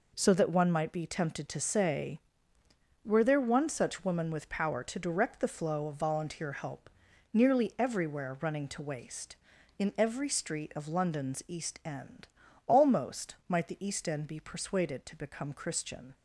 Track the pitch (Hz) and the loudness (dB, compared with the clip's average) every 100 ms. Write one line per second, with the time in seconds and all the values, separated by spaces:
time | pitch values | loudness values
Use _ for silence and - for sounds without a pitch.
0 | _ - - 185 190 175 180 165 160 180 | _ 2 4 6 6 4 4 2 -2 -4
1 | 160 - 165 - 147 151 - 220 185 147 | -6 -2 -2 -2 -8 -4 0 2 2 0
2 | 139 147 _ _ _ _ _ _ _ _ | -4 -8 _ _ _ _ _ _ _ _
3 | 220 220 226 285 233 247 311 - 180 - | 2 4 6 4 4 4 2 0 0 0
4 | 190 170 165 160 - - 160 127 - 196 | -2 -2 -2 -4 -6 -2 -2 -2 -6 -6
5 | 175 170 262 - 240 - 160 151 151 143 | -2 0 0 0 -4 -2 -2 -2 -4 -4
6 | 156 156 156 - 151 139 139 139 - _ | -2 -2 -4 -6 -8 -6 -8 -10 -16 _
7 | _ _ _ 214 254 262 208 - 254 220 | _ _ _ 4 6 6 2 0 0 0
8 | 160 147 131 135 160 151 143 - 147 131 | -2 -4 -8 -4 -4 -2 -6 -8 -8 -8
9 | - - - - _ - _ - 202 - | -10 -14 -14 -18 _ -20 _ -2 -2 4
10 | 220 240 285 - - 156 151 151 147 170 | 2 2 -2 -2 -2 -6 -4 -8 -2 0
11 | 180 151 131 135 - 170 - - 165 135 | 0 0 -2 -6 -8 -8 -8 -8 -10 -10
12 | 131 - - _ - - - 262 294 190 | -12 -20 -20 _ -20 -12 4 6 8 4
13 | 123 - - - _ 175 165 170 196 - | 0 -8 -12 -16 _ -2 -2 -6 -6 -4
14 | - 151 151 156 - - - 190 165 135 | -4 -4 -6 -10 -10 -10 -2 -2 0 -4
15 | - 160 147 - 147 139 - 160 - - | -12 -12 -12 -8 -8 -6 -6 -6 -6 -12
16 | 127 131 | -14 -20